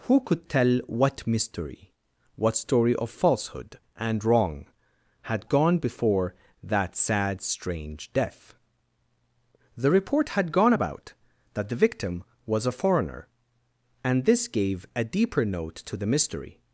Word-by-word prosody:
Who 265 Hz, +2 st, +6 dB
could 170 Hz, -, -3 dB
tell 125 Hz, -2 st, +4 dB
what 135 Hz, +3 st, 0 dB
mystery 110 Hz, -, -3 dB, 0.4 s
what 110 Hz, +1 st, +2 dB
story 120 Hz, -2 st, +3 dB
of 115 Hz, 0 st, -4 dB
falsehood -, -, -1 dB, 0.2 s
and 110 Hz, -1 st, -2 dB
wrong 105 Hz, -11 st, +2 dB, 0.7 s
had 110 Hz, 0 st, -4 dB
gone 160 Hz, +5 st, +4 dB
before 105 Hz, -, 0 dB, 0.3 s
that -, -, -1 dB
sad, 100 Hz, -3 st, +1 dB
strange 75 Hz, -3 st, -5 dB
death? -, -, -3 dB, 1.2 s
The 135 Hz, +4 st, +3 dB
report 280 Hz, -, +3 dB
had 195 Hz, -5 st, -1 dB
gone 215 Hz, +8 st, +6 dB
about 230 Hz, -, -2 dB, 0.4 s
that -, -, -5 dB
the -, -, -5 dB
victim 100 Hz, -, +1 dB, 0.2 s
was 110 Hz, +1 st, -1 dB
a 125 Hz, -, +1 dB
foreigner, 185 Hz, +5 st, 0 dB, 0.7 s
and 130 Hz, 0 st, +1 dB
this 235 Hz, -, +4 dB
gave 95 Hz, -, -2 dB
a 120 Hz, -, 0 dB
deeper 210 Hz, -, 0 dB
note 85 Hz, -6 st, -5 dB
to -, -, -9 dB
the 100 Hz, -, -5 dB
mystery. 145 Hz, +7 st, 0 dB
115 Hz, 135 wpm, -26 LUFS, 100-165 Hz, 1.2 s, Who